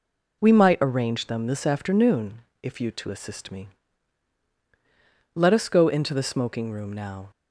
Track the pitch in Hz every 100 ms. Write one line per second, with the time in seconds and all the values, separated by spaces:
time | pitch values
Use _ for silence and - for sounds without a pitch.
0 | _ _ _ _ 220 220 190 175 135 127
1 | 117 117 - 113 117 135 151 143 - 196
2 | 240 143 104 113 _ _ 127 - 120 -
3 | 101 98 - - - 95 98 _ _ _
4 | _ _ _ _ _ _ _ _ _ _
5 | _ _ _ - 170 220 - 180 165 147
6 | 143 135 131 135 120 - 113 104 104 101
7 | 101 98 98 _ _